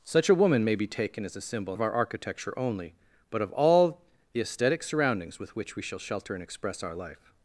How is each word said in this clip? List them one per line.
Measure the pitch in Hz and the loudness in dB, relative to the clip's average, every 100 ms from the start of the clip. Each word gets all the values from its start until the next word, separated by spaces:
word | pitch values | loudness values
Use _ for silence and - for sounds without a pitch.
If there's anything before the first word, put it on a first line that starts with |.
Such | - 160 165 | 2 2 6
a | |
woman | 175 196 127 | 6 6 6
may | 110 | 4
be | 107 104 | 0 -2
taken | - 107 - | -4 -4 -6
as | 95 | -10
a | 98 | -10
symbol | - 113 95 | -8 -6 -6
of | 95 | -2
our | 110 | 0
architecture | 117 113 110 - - - - | 0 0 -4 -8 -8 -8 -4
only, | 127 101 85 _ _ _ _ | -4 -4 -8 _ _ _ _
but | 110 | -4
of | 104 | -2
all | - 151 175 175 - _ _ _ | 4 6 8 6 2 _ _ _
the | 120 | -4
aesthetic | 110 - 123 165 | -4 0 0 0
surroundings | - 151 143 104 82 - | -2 0 0 0 -6 -12
with | 95 - | -10 -8
which | 101 - | -8 -8
we | |
shall | - 95 | -10 -10
shelter | - 101 - | -6 -6 -6
and | 95 | -10
express | 85 - 101 90 | -10 -8 -8 -6
our | 90 | -8
life. | 85 87 73 _ _ | -8 -12 -16 _ _